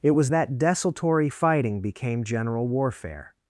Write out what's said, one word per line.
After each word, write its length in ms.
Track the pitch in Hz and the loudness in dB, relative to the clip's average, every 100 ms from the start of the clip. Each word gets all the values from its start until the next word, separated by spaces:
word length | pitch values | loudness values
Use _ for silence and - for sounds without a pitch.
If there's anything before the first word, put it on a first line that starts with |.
It 100 | 143 | 4
was 200 | 151 135 | 4 4
that 300 | 160 131 127 | 2 0 0
desultory 720 | 160 180 185 - 165 160 147 | 0 2 -2 0 0 2 0
fighting 520 | - 165 156 120 104 | 0 2 2 0 -2
became 440 | 101 - 123 117 | -4 -4 -4 -2
general 440 | 110 117 113 117 120 | -2 -2 -2 -2 -2
warfare. 680 | 127 135 - 85 76 62 _ | 0 -2 -4 -12 -12 -16 _